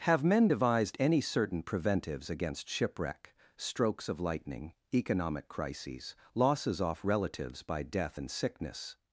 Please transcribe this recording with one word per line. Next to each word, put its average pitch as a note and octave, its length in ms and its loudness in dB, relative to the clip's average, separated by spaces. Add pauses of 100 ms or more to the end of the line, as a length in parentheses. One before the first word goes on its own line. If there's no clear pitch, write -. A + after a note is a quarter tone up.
Have D#3+ 180 4
men G#3 260 6
devised A#2 520 4
any D3 240 4
certain F#2+ 400 0
preventives E2 640 0
against D#2+ 400 -4
shipwreck, - 680 -4 (220)
strokes - 540 -2
of E2 100 -4
lightning, D#2+ 540 -4 (200)
economic F2 540 0
crises, C#2 680 -8 (200)
losses B2 480 2
off E2 200 -2
relatives F#2+ 600 -2
by D#2 200 -4
death D2+ 360 -4
and C#2 120 -6
sickness? - 680 -6 (160)